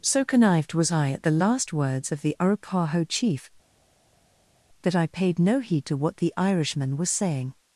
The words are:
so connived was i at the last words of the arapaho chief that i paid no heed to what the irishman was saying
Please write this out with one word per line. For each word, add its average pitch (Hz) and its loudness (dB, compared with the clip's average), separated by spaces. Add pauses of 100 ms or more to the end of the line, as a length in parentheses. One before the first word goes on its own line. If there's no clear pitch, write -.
so 269 2
connived 202 4
was 165 2
i 147 2
at - -4
the 156 2
last 214 0
words 131 -2
of 151 -6
the 151 0
arapaho 175 0
chief 165 -2 (1300)
that 180 0
i 165 2
paid 175 -2
no 202 2
heed 175 -2
to 151 -2
what 139 -2
the 170 -2
irishman 151 -2
was 175 -4
saying 135 -4 (220)